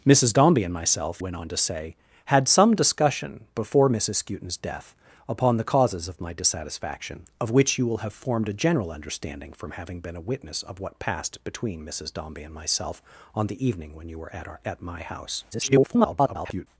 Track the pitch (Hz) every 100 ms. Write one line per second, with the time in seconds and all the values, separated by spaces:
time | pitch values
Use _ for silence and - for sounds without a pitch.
0 | 135 139 123 120 151 143 90 87 82 98
1 | 80 85 92 87 82 87 - 82 80 -
2 | _ _ - 139 131 - 220 196 151 -
3 | 147 - 143 131 - - 107 147 135 110
4 | - 104 - 98 90 - 87 73 - _
5 | _ - - 113 127 113 113 139 127 90
6 | 82 78 85 85 90 87 76 - 82 71
7 | - - - _ 113 127 139 - 120 110
8 | 107 - - 113 107 104 165 165 85 76
9 | 71 - 80 71 78 - 80 82 87 87
10 | 85 87 85 131 78 76 - 95 95 _
11 | - 87 - - - - 117 82 78 -
12 | 76 - 78 76 76 78 80 - 85 -
13 | _ - - 107 104 107 131 90 76 76
14 | 82 80 82 85 76 78 107 - 90 82
15 | 80 - - - - 113 - 135 135 240
16 | 220 - 139 - - 92 -